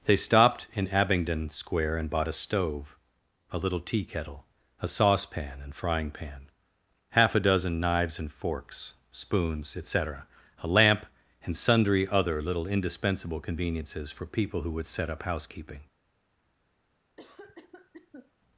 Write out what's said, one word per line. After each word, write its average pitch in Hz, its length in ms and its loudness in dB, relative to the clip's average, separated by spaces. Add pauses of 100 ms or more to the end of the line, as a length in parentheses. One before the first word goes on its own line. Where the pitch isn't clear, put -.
They 104 100 6
stopped 113 580 4
in 98 140 -2
Abingdon 87 600 2
Square 80 480 -2
and 80 120 -4
bought 78 180 0
a 78 60 -4
stove, 76 640 -4 (540)
a 90 80 -4
little 90 200 -2
tea 98 240 -4
kettle, 73 420 -10 (360)
a - 60 -4
saucepan 82 760 0
and 69 140 -12
frying 80 340 -2
pan; 71 380 -12 (640)
half 117 260 4
a 110 40 6
dozen 90 400 4
knives 87 380 0
and 78 140 -6
forks, - 600 -8 (180)
spoons, 82 680 -2
et 73 80 -10
cetera, 76 400 -2 (380)
a 85 40 -4
lamp, 104 380 6 (380)
and 85 120 -4
sundry 101 520 4
other 87 340 0
little 85 240 -2
indispensable 90 760 -2
conveniences 82 720 -4
for - 140 -10
people 92 380 -4
who 82 80 -4
would 80 160 -6
set 80 240 -4
up 78 100 -8
housekeeping. 78 600 -8 (2750)